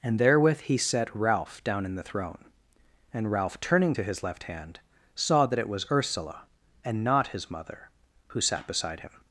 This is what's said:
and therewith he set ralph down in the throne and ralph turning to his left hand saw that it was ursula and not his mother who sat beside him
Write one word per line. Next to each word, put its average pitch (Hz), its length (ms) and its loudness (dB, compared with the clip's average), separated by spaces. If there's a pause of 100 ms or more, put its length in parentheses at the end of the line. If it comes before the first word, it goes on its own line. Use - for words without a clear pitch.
and 113 160 0
therewith 147 420 6
he 135 160 0
set - 380 -2
ralph 107 480 0
down 101 220 -2
in 92 100 -6
the 90 80 -8
throne 90 440 -6 (680)
and 110 200 -2
ralph 98 280 -2
turning 175 340 4
to 117 100 -2
his 95 200 -4
left 90 200 -6
hand 80 360 -12 (360)
saw 147 320 2
that 120 120 0
it 104 100 -4
was 101 220 -4
ursula 98 520 -2 (420)
and 110 180 -2
not 131 260 2
his - 200 -10
mother - 400 -12 (380)
who - 140 -4
sat - 260 -2
beside 82 320 -6
him - 120 -16 (200)